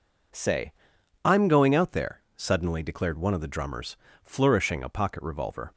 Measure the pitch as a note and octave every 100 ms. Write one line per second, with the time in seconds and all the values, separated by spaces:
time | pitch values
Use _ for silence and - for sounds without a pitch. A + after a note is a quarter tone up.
0 | _ _ _ - - D2+ A#1 _ _ _
1 | _ _ - G3 G3+ D3 C3+ D3 F3+ F2
2 | C2 - _ - - F#2 E2+ E2 D#2+ -
3 | F2+ D2+ F#2 F#2 D2+ D2 C#2+ B1 - -
4 | _ _ - - C3+ G#2+ - D#2 B1+ -
5 | G2 - D2 D2+ A#1 - A#1